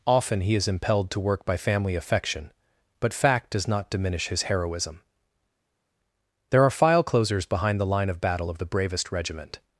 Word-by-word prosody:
Often 125 -5 +3
he 105 +4 +1
is 100 -2 +1
impelled 100 0 0
to - - -3
work 100 0 -1
by 90 - 0
family 100 -3 0
affection, 85 - -2 0.5
but - - -1
fact - - +2
does 100 -4 -2
not 100 -2 -2
diminish 95 -5 -2
his 90 - 0
heroism. 85 -3 -3 1.5
There 130 +1 +7
are 135 - +6
file 165 +4 +5
closers 110 - +1
behind 105 -1 0
the 100 - 0
line 100 0 0
of 90 -2 -5
battle 90 -2 -2
of 85 -1 -7
the 95 - -6
bravest 95 -1 -2
regiment. 85 -4 -7
95 Hz, 180 wpm, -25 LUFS, 90-105 Hz, 1.5 s, There